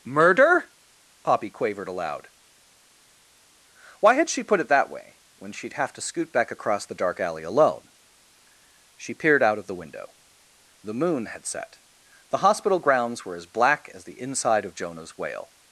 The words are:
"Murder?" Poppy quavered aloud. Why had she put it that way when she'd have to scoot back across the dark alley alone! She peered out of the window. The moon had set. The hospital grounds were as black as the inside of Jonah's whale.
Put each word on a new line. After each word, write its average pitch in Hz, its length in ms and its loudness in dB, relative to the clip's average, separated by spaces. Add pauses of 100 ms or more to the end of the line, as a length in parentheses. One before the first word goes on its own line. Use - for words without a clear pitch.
"Murder?" 185 680 4 (520)
Poppy 117 260 0
quavered 101 400 -4
aloud. 80 400 -8 (1700)
Why 220 160 6
had 320 140 2
she - 120 -4
put 202 200 2
it 143 80 -4
that 139 200 4
way 58 300 -16 (160)
when 98 160 -16
she'd 113 220 -12
have 135 220 -4
to 110 60 -14
scoot 160 300 -8
back 120 220 -2
across 107 320 -4
the 104 100 -12
dark 90 240 -2
alley 82 240 -6
alone! 95 480 0 (1040)
She - 180 -14
peered 147 300 4
out 107 160 2
of 98 80 -14
the 98 80 -8
window. - 400 -14 (680)
The 107 120 -10
moon 139 320 -2
had - 200 -14
set. - 360 -12 (480)
The 131 80 -2
hospital 196 420 2
grounds 120 460 0
were 90 100 -10
as 87 120 -12
black 131 460 0
as 90 120 -20
the 90 120 -18
inside 123 480 -2
of 90 100 -12
Jonah's 85 420 -12
whale. 57 360 -10 (180)